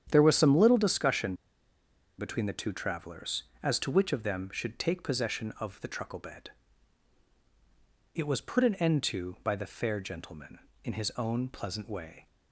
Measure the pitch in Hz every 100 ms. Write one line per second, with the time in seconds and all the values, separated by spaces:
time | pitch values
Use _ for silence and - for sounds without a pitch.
0 | - 151 151 - 147 143 220 247 202 -
1 | 139 - 98 92 _ _ _ _ _ _
2 | _ - 101 - 104 92 110 92 101 85
3 | 85 82 - - - _ 156 120 - 160
4 | 190 127 107 92 95 - 113 - - 180
5 | - 131 117 - 110 - 107 - - -
6 | - 90 85 - - - _ _ _ _
7 | _ _ _ _ _ _ _ _ _ _
8 | _ - 147 135 - - 247 196 165 151
9 | - 95 90 90 107 101 101 - 113 104
10 | 92 85 - 78 73 - - _ 123 101
11 | 110 - 113 117 127 - 98 107 107 98
12 | 82 - _ _ _